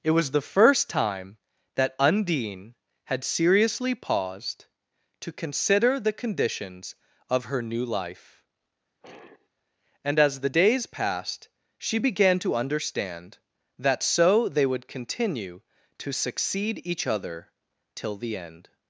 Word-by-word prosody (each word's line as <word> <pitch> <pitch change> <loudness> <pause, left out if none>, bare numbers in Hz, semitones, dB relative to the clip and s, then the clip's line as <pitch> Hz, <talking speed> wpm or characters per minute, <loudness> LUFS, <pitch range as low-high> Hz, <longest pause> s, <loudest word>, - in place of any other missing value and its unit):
It 155 - +2
was 160 -4 +2
the 150 0 +2
first 225 - +5
time 95 0 -3 0.4
that 130 0 +1
Undine 135 - +1 0.3
had 130 -3 -3
seriously 215 - +3
paused 95 - -4 0.5
to - - -8
consider 205 - +2
the 215 -2 0
conditions 110 - -4 0.3
of 125 0 0
her 130 -1 -3
new 115 +1 -4
life, 95 -7 -7 1.6
and 145 +2 -1
as 145 -2 +4
the 140 +1 -1
days 210 - +4
passed - - -4 0.3
she 225 - -1
began 205 -7 +4
to - - -1
understand 120 - -4 0.4
that - - +1
so 190 +7 +5
they 145 -1 +2
would 130 -1 -4
continue 120 - -5 0.4
to 140 - -6
succeed 200 +9 -2
each 175 -1 -3
other 85 -5 -4 0.5
till 105 -2 -6
the 115 0 -5
end. 85 -1 -13
140 Hz, 125 wpm, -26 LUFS, -, 1.6 s, first